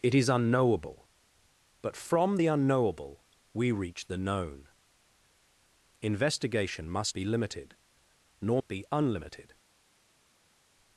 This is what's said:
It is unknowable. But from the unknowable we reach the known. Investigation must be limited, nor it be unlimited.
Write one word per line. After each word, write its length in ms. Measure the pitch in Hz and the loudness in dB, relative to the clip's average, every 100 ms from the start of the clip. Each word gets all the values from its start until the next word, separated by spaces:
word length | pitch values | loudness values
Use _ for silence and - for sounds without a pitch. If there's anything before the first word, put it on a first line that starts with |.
It 120 | 123 | 4
is 140 | 135 123 | 4 4
unknowable. 760 | 123 117 123 127 98 78 - - _ _ _ _ _ _ _ | 2 4 4 4 2 -2 -16 -20 _ _ _ _ _ _ _
But 140 | 110 | -8
from 420 | - - 170 185 | -8 0 2 2
the 120 | 196 165 | 2 2
unknowable 760 | 147 135 135 113 78 69 69 _ _ _ | 4 4 4 2 -2 -12 -16 _ _ _
we 180 | 110 123 | 0 0
reach 360 | 107 90 87 - | 0 -2 -8 -8
the 100 | 92 | -4
known. 520 | 95 98 85 69 69 _ _ _ _ _ _ _ _ _ _ _ _ _ | -2 -2 -4 -10 -20 _ _ _ _ _ _ _ _ _ _ _ _ _
Investigation 880 | 107 101 143 - 131 110 95 - 82 | -4 0 0 -2 -2 -2 -2 -6 -6
must 260 | 92 110 | -4 -4
be 120 | - | -4
limited, 500 | 98 117 107 - 69 - _ _ _ _ _ _ | -2 -2 -2 -8 -14 -20 _ _ _ _ _ _
nor 200 | 98 123 | 0 0
it 120 | - | -2
be 160 | 98 - | -10 -4
unlimited. 600 | 151 147 95 78 - - - _ _ _ _ _ _ _ _ _ _ _ _ _ | 0 0 -2 -6 -16 -20 -20 _ _ _ _ _ _ _ _ _ _ _ _ _